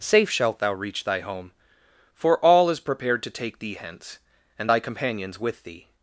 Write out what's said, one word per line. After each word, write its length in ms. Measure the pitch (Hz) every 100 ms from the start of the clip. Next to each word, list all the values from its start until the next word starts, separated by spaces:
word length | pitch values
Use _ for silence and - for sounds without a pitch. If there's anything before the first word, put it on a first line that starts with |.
Safe 300 | - 214 220
shalt 260 | - 120 -
thou 160 | 104
reach 300 | 95 101 -
thy 160 | - 95
home, 320 | 101 92 92 _ _ _ _ _ _
for 280 | _ 165 165
all 280 | 165 175 175
is 80 | 160
prepared 420 | - 135 123 120
to 80 | 117
take 300 | - 117 -
thee 160 | 110
hence, 420 | 95 87 90 - - _ _ _ -
and 140 | 107
thy 100 | 117
companions 600 | - 120 131 107 95 92
with 260 | 117 -
thee. 240 | - 85 _ _